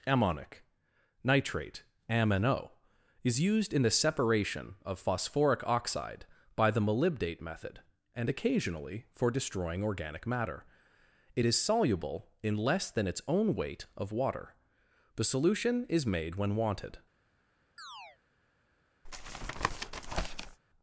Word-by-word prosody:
~Ammonic 110 - +1 0.6
Nitrate~ 135 +2 +1 0.3
(AmNO) 110 -4 +2 0.5
is 125 +1 +2
used 205 +4 +3
in 145 -3 +3
the 110 - +4
separation 115 -10 +2
of 95 -1 -7
phosphoric 120 +8 +2
oxide 120 0 -2 0.3
by 110 -1 +5
the 115 - +1
molybdate 105 - +1
method, - - -11 0.3
and 120 0 -3
occasionally 110 - -1
for 120 - +1
destroying 95 -8 -3
organic 85 -7 -4
matter. 120 -1 -3 0.7
It 120 - +2
is 115 0 +5
soluble 210 - +1
in 105 -1 0
less 135 - +1
than 110 -3 0
its 90 -1 -3
own 195 0 +3
weight - - -5
of 105 -1 -5
water. 130 +5 -3 0.6
The 115 - 0
solution 205 - +2
is 165 - +1
made 85 -3 -2
when 100 +1 0
wanted. 110 -3 -2
115 Hz, 110 wpm, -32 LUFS, 100-140 Hz, 0.7 s, by